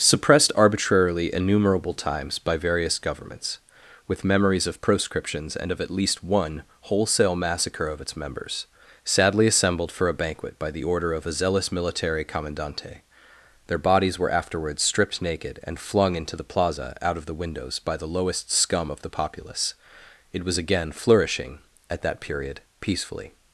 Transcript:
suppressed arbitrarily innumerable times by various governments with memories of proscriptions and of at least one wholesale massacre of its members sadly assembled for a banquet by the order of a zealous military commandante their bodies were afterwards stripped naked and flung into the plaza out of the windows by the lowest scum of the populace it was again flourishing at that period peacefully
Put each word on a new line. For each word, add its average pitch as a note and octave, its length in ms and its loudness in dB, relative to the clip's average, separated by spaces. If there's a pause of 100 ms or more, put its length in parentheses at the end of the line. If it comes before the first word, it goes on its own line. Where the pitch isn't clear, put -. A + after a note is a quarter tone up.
suppressed - 520 6
arbitrarily F#2 760 4
innumerable F#2+ 600 2
times D2 460 -4
by E2 180 -2
various E2+ 400 0
governments - 600 -8 (480)
with - 160 -2
memories F#2+ 420 4
of E2+ 160 -6
proscriptions - 760 -2
and F2 160 -4
of F2 80 -4
at - 120 -4
least F#2+ 320 -2
one E2 400 0 (160)
wholesale G2+ 560 2
massacre F2 500 -2
of D2+ 160 -6
its - 160 -10
members - 480 -8 (380)
sadly G2+ 420 6
assembled F2+ 460 2
for F2+ 180 0
a E2 40 -2
banquet D#2+ 440 -6
by D#2 140 -6
the D2 120 -6
order E2+ 300 0
of D#2+ 140 -4
a E2+ 40 -4
zealous F#2 400 0
military E2+ 520 -2
commandante D2+ 800 -8 (640)
their E2+ 100 0
bodies F#2 400 4
were F2+ 140 0
afterwards E2 500 -4
stripped - 400 0
naked D#2+ 440 -6
and - 140 -8
flung G2 360 2
into E2 200 -6
the D#2 140 -12
plaza D2+ 540 -2
out E2+ 140 0
of D2+ 100 -10
the D#2+ 120 -8
windows C#2+ 380 -6
by E2 180 -4
the D#2 120 -8
lowest F2+ 440 -2
scum E2+ 400 0
of D2 120 -10
the - 80 -10
populace - 640 -6 (580)
it F2+ 140 -6
was F2+ 100 -2
again E2+ 360 -2
flourishing E2+ 680 2 (320)
at F2 100 -4
that D#2+ 220 -4
period C#2 400 -8 (180)
peacefully - 540 -6 (200)